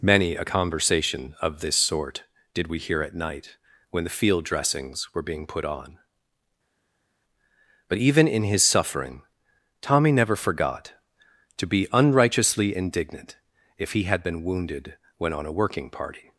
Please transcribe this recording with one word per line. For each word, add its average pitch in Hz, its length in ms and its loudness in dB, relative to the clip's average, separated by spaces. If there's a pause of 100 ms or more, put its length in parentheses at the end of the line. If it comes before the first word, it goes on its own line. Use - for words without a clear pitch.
Many 98 320 6
a - 100 -6
conversation 80 960 -2
of 78 180 -4
this 82 160 -4
sort - 480 -2 (300)
did 82 140 -4
we 80 120 -4
hear 78 220 -4
at 73 120 -8
night 80 440 -8 (340)
when 85 140 -2
the - 100 -8
field 92 300 2
dressings 71 680 -6
were 82 80 -4
being 78 240 -8
put 78 200 -6
on. 73 320 -8 (1900)
But 92 80 0
even 139 320 6
in 107 160 0
his 101 180 2
suffering 67 600 0 (580)
Tommy 147 320 4
never 113 240 4
forgot 80 560 -2 (640)
to - 100 -4
be 95 280 0
unrighteously 120 840 4
indignant - 600 -6 (400)
if - 160 -6
he 104 100 0
had 92 180 0
been 82 220 -6
wounded 87 520 -6 (200)
when 85 160 -2
on 76 140 -6
a 78 60 -6
working 85 380 -4
party. - 360 -12 (120)